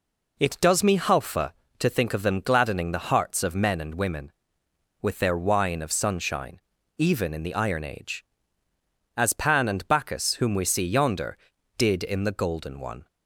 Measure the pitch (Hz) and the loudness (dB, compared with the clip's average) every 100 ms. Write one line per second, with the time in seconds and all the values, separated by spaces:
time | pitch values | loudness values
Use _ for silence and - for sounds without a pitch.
0 | _ _ _ _ 143 - 175 185 202 196 | _ _ _ _ -2 4 4 4 4 2
1 | - 90 - - 69 _ _ _ 123 - | 4 2 2 -4 -4 _ _ _ 0 2
2 | 117 104 101 95 - 127 117 92 85 85 | 0 0 0 0 2 4 4 0 -2 -4
3 | - 123 - - 92 90 104 87 78 80 | 0 0 0 -2 -2 2 0 0 -4 -4
4 | 98 76 71 _ _ _ _ _ _ _ | -4 -4 -10 _ _ _ _ _ _ _
5 | 104 - 92 87 90 104 95 85 78 - | -4 0 0 2 2 2 2 -4 -4 -2
6 | 107 90 - 71 65 87 _ _ _ - | -2 -2 -4 -6 -8 -16 _ _ _ -2
7 | 165 147 87 78 82 95 107 82 73 - | 0 2 -2 -4 -6 -2 -2 -2 -6 -10
8 | - - _ _ _ _ _ _ _ _ | -12 -12 _ _ _ _ _ _ _ _
9 | _ - 120 - 147 147 117 98 - 151 | _ -2 0 2 2 2 2 -2 0 0
10 | - - - - 120 98 90 - 90 117 | 0 -4 -4 0 0 0 0 0 2 2
11 | 143 90 62 - _ _ _ - 113 92 | 2 0 -6 -10 _ _ _ 0 2 2
12 | - 98 101 98 92 82 73 67 64 58 | -2 -2 -2 -2 -2 -2 -8 -10 -10 -10
13 | - _ | -16 _